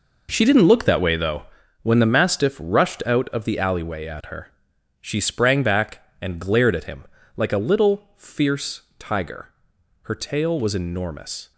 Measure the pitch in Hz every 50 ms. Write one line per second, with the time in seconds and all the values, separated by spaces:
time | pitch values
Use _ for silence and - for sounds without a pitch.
0 | _ _ _ _ _ - - - 220 240 285 254 180 170 240 240 - - 87 76
1 | 90 85 82 82 82 78 76 71 - - - _ _ _ _ _ _ 110 117 120
2 | 117 110 117 135 175 180 - - 139 139 - - 78 82 95 127 180 - - -
3 | - 117 120 123 127 - - 117 107 117 104 - 95 95 92 90 82 82 80 78
4 | 78 80 78 76 - - 82 80 - _ _ _ _ _ _ _ _ _ _ _
5 | - - - 107 - - - - 120 127 135 139 131 110 98 104 110 - - -
6 | _ _ _ _ 101 95 90 85 90 95 104 120 127 117 92 80 - - 71 67
7 | - - - _ _ _ _ - 110 104 107 101 104 135 196 220 214 202 202 202
8 | _ _ _ _ - - - - 147 139 143 143 - - - - _ _ _ _
9 | - - 107 98 87 73 60 50 - _ _ _ _ _ _ _ _ _ _ _
10 | _ - 113 - - - - 147 156 165 170 156 113 104 98 92 90 85 87 92
11 | 90 87 76 - - - - - - _ _